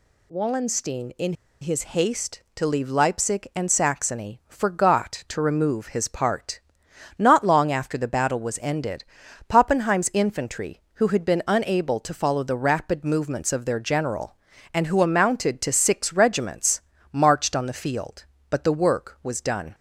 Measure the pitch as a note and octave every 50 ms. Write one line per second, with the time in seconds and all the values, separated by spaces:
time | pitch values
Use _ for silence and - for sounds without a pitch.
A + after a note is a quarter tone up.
0 | _ _ _ _ _ _ E3 F3+ G#3 A3+ B3+ C4 B3+ A#3 - - - D#3+ C3 B2
1 | A#2+ B2 - - F3 F3+ F3 - _ _ _ _ C#3+ D#3+ E3 - - - - F3
2 | E3 G#3+ A#3+ - - - - - _ _ _ - E3 D3+ D3 C#3+ C3+ C3 C3+ C#3
3 | C#3+ E3 F3+ - - - G3+ G3+ - - _ F#3 F3+ F3+ - - E3+ D3 C#3 -
4 | - - B2 A#2 G#2+ G#2 A2 - _ _ - - G#3+ G3+ F3 E3 G3 F#3 D#3+ A#2
5 | A2 - - - - _ - D#3+ D3+ D3+ D3+ D3+ D#3 D3+ B2+ A2 G#2+ - - A#2+
6 | A2 - - - C#3 A#2+ G#2 - _ - - - _ _ _ _ _ _ _ -
7 | - - - - G3+ A#3+ D4+ D#4 - F#3+ E3 D3+ D3 D3+ C#3 C3 - - - C3
8 | B2+ A#2+ B2 B2+ C3 C3 B2+ A#2 A2+ A#2 A2 - A#2 C#3+ D3 D#3 C3+ A2 F2+ -
9 | - _ _ - - - - - - _ - A#3 B3 - C#4+ C4+ A3 A3 G3+ F#3
10 | F3 - - G3+ G3+ G#3 G3+ - B2+ A#2 - - G2+ D2+ - _ _ _ _ -
11 | A3 G#3 G3 G3 E3 F#3 F3 F3 - - G3 A3+ G#3+ - F#3+ F3+ F3 C#3+ A#2+ A2
12 | _ - E3 - - C#3+ C#3+ C#3+ C3+ C3 C3 B2 B2+ C#3 D3 D#3 - - F3 D3+
13 | D3 D3 D3+ D#3 D3+ C#3+ C3+ A2 G2 - C#3 B2 A#2+ B2+ A#2+ A2+ A2+ - D3 D3+
14 | D#3 C3+ G#2+ - A#1+ - _ _ _ _ _ - - - - E3+ E3 D#3 F#3 F#3+
15 | F3+ E3 E3 E3+ F#3+ A3+ B3+ A#3+ - D#3 B2 - - C#3+ - - - - G3 _
16 | - - E3 F3+ G#3+ A#3+ G#3 - B2 G2 - - - - - - _ _ _ _
17 | _ _ - C#3 D3+ D3+ D3 C#3+ - - - C3+ B2+ B2+ B2 - - D3+ B2 A2
18 | - - - - - _ _ _ _ _ - C#3 _ E3 D3+ D3+ F3+ F3 B2+ -
19 | _ - - _ - B2+ A#2+ - _ C3 A#2 G#2 E2+ E2 G#2 _